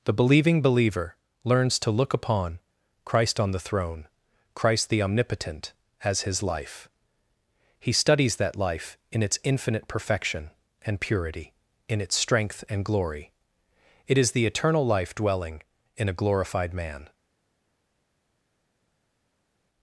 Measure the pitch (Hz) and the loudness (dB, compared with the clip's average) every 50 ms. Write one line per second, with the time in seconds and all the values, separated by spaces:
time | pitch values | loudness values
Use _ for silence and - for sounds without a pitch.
0 | _ - 107 117 123 123 139 151 143 165 170 160 135 135 123 123 120 110 - 90 | _ 0 2 2 4 6 6 6 6 4 2 4 4 4 4 4 2 2 0 -2
1 | 85 82 - _ _ _ _ _ _ 117 123 127 127 127 - - - 117 107 110 | -8 -8 -12 _ _ _ _ _ _ 2 2 2 2 2 0 0 0 0 2 2
2 | 135 - - 123 - - 113 101 90 85 85 87 _ _ _ _ _ _ _ _ | 0 0 0 -4 -2 -2 -2 -2 -2 -4 -8 -12 _ _ _ _ _ _ _ _
3 | _ - - 117 117 - - - 107 98 95 92 - - 107 98 90 85 82 80 | _ 0 2 2 2 2 0 0 0 0 -2 -4 -4 -2 -2 -2 -2 -4 -8 -10
4 | 76 _ _ _ _ _ _ _ _ _ _ - - 113 113 107 - - 113 107 | -14 _ _ _ _ _ _ _ _ _ _ 0 2 2 2 2 0 0 0 0
5 | 98 95 101 117 120 - 110 - - - 78 76 - - _ _ _ _ _ _ | 2 2 2 0 0 -2 -4 -6 -6 -10 -10 -10 -14 -16 _ _ _ _ _ _
6 | - 104 98 - - 101 92 - 104 92 82 76 71 - - - - _ _ _ | -4 -2 -2 -2 -2 -2 -4 -2 -2 -2 -4 -4 -8 -10 -16 -18 -20 _ _ _
7 | _ _ _ _ _ _ _ _ _ _ _ _ _ _ _ _ - 131 110 - | _ _ _ _ _ _ _ _ _ _ _ _ _ _ _ _ -4 -2 0 2
8 | - - 151 147 139 117 - - 104 87 - 95 98 90 82 80 - - - _ | 4 4 4 4 4 0 2 0 -2 -2 -2 -2 -2 -2 -2 -4 -8 -14 -18 _
9 | _ _ - 113 107 98 - - - 143 135 127 - - 113 110 - - - 110 | _ _ -2 -2 0 0 -2 -2 0 -2 -2 0 0 -2 -2 -4 -4 -6 -8 -6
10 | - - 107 95 - - - 82 76 78 _ _ _ _ _ _ - 110 104 95 | -2 0 -2 0 0 -6 -6 -6 -10 -12 _ _ _ _ _ _ -6 -6 -4 -4
11 | - - 113 95 85 80 80 85 80 - _ _ _ _ _ _ _ - 113 104 | -2 -2 -2 -2 -2 -4 -8 -10 -14 -14 _ _ _ _ _ _ _ -4 -4 -4
12 | 98 - - - - - 131 113 107 98 - - - - 104 98 98 107 107 101 | -2 -2 -2 -2 0 2 2 2 2 -2 -6 -12 -8 -4 -4 -4 -2 0 0 0
13 | 90 80 78 73 - _ _ _ _ _ _ _ _ _ _ _ _ _ _ _ | 0 -2 -4 -8 -12 _ _ _ _ _ _ _ _ _ _ _ _ _ _ _
14 | _ - 135 135 127 113 - 127 113 107 - - - 160 160 160 139 120 104 95 | _ 2 4 4 4 4 2 2 2 2 2 2 2 2 2 2 2 2 2 2
15 | 90 - - 110 107 101 95 92 87 80 78 80 - _ _ _ _ _ _ - | 0 -4 -4 -2 0 0 0 0 -4 -6 -8 -12 -16 _ _ _ _ _ _ -2
16 | 110 98 92 - 104 101 101 95 92 - - 95 90 87 90 92 85 80 73 71 | -2 -2 0 0 2 2 2 2 0 0 0 -2 -2 -2 -4 -6 -6 -6 -10 -12
17 | 76 - _ _ _ _ _ _ _ _ _ _ _ _ _ _ _ _ _ _ | -16 -20 _ _ _ _ _ _ _ _ _ _ _ _ _ _ _ _ _ _
18 | _ _ _ _ _ _ _ _ _ _ _ _ _ _ _ _ _ _ _ _ | _ _ _ _ _ _ _ _ _ _ _ _ _ _ _ _ _ _ _ _
19 | _ _ _ _ _ _ _ _ _ _ _ _ _ _ _ _ | _ _ _ _ _ _ _ _ _ _ _ _ _ _ _ _